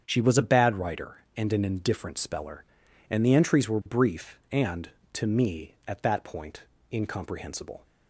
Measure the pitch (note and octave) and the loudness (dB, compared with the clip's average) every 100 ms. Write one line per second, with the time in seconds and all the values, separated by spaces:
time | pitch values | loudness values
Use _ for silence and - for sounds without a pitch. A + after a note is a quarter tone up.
0 | - B2+ A#2 B2 A2 B2 A#2+ G2+ F2 D#2 | 0 2 4 4 4 6 6 2 -6 -6
1 | - - _ - G#2+ G#2 G2+ F#2+ F#2 G#2+ | -12 -18 _ -6 0 0 0 0 0 -2
2 | F2+ D2+ - D#2 D2 D2+ _ _ _ _ | -4 -10 -8 -8 -8 -14 _ _ _ _
3 | _ G#2+ A#2+ C#3 E3 D3+ A2 A2 - A#2+ | _ 2 6 6 6 2 2 -4 -2 2
4 | B2 E2 - - _ C#3 A2+ E2+ E2+ _ | 2 2 -14 -20 _ -2 -2 -4 -10 _
5 | _ - A2 A2+ A#2 E2 - _ - G2+ | _ -4 0 2 0 -2 -14 _ -12 -4
6 | A#2 G#2+ - D#2+ D#2 - - _ _ A2+ | 0 -2 -4 -12 -12 -16 -20 _ _ -6
7 | G#2 G2 - - - - - - _ _ | -4 -6 -8 -10 -10 -12 -12 -16 _ _